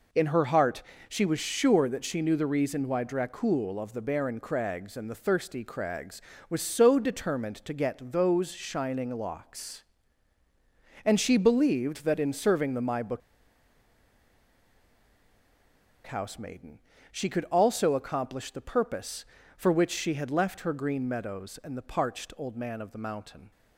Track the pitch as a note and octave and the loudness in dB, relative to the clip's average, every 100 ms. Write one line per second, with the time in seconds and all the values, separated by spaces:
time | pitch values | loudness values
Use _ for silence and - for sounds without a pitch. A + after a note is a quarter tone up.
0 | _ D#3+ D#3 E3 C3+ D#3 C3 - - - | _ 2 4 2 4 6 4 2 -16 -20
1 | - - F#3+ D#3 - - C#4 F#3+ C3 B2 | -12 0 2 2 -2 2 6 6 4 -2
2 | - E3+ D#3+ D#3 D3 C#3+ C#3 D3 C3 B2+ | -4 -2 0 2 2 0 0 -2 -2 -2
3 | B2 C3+ B2 - A#3 D#3 G2 G2 G#2+ A#2+ | -2 -4 -4 -2 0 2 0 -4 -6 -6
4 | A2 D3 C3+ A2+ - C#3+ G#2+ F2 G2 C3 | -2 -2 -2 -4 -4 -2 -2 -4 -8 -10
5 | A2 A2 - F3+ - B2+ A2+ - F2+ E2+ | -10 -4 2 2 0 -10 -8 -6 -4 -4
6 | F2+ - - - - D#3+ - - A#3 C#4 | -8 -16 -20 -20 -8 -6 -4 6 8 8
7 | A3+ - F#3 C3+ A2 G#2 - D3+ C#3 - | 0 -4 -4 -4 -4 -8 -10 -2 -2 -2
8 | B2 E3+ F3+ F3 F3+ - - D#3 C3 C3 | -4 2 4 4 0 -8 -6 -4 -2 -2
9 | B2 A#2 G2 E2 - - - - _ _ | -4 -4 -4 -6 -12 -14 -14 -14 _ _
10 | _ _ _ _ _ _ _ _ _ - | _ _ _ _ _ _ _ _ _ -4
11 | A3 G#3 - B3 G3 A#3+ D4 C#3 C3 D#3 | 2 2 4 6 6 6 4 2 -2 -2
12 | D#3 D3+ C#3+ C3+ G#3+ E3+ C#3+ B2 B2 A#2+ | 0 0 0 0 2 2 2 0 -2 -2
13 | G#2+ A#2+ _ _ _ _ _ _ _ _ | -4 -8 _ _ _ _ _ _ _ _
14 | _ _ _ _ _ _ _ _ _ _ | _ _ _ _ _ _ _ _ _ _
15 | _ _ _ _ _ _ _ _ _ _ | _ _ _ _ _ _ _ _ _ _
16 | - A2+ G2+ - G#2+ F2 D#2 D2+ _ _ | -10 -8 -8 -10 -14 -14 -18 -20 _ _
17 | - - F#3+ E3+ - F3 A3 - F3 C3+ | -16 -6 -4 -4 0 4 4 4 2 2
18 | - C#3 B2+ C3 - C3+ - B3 A3+ F#2+ | -2 -4 -4 -8 -10 -12 -2 -2 0 -6
19 | - - - - - _ F#3 E3 E3+ - | -8 -14 -16 -20 -20 _ 2 4 2 0
20 | F3 D3 C#3 D3+ F#3+ - F3 D3 C#3+ C#3 | -2 -2 -2 0 0 -2 -6 -4 -2 -2
21 | B2+ A#2+ G#2 G2 F#2+ - D#3 B2+ - - | -2 -4 -4 -8 -12 -14 -10 -12 -4 0
22 | C3 - - - C3+ A2+ A#2+ A2 G#2 A2 | 0 -2 -14 -10 -8 -6 -8 -8 -10 -8
23 | A2 G#2+ - D#2 G2 _ _ | -8 -8 -12 -20 -20 _ _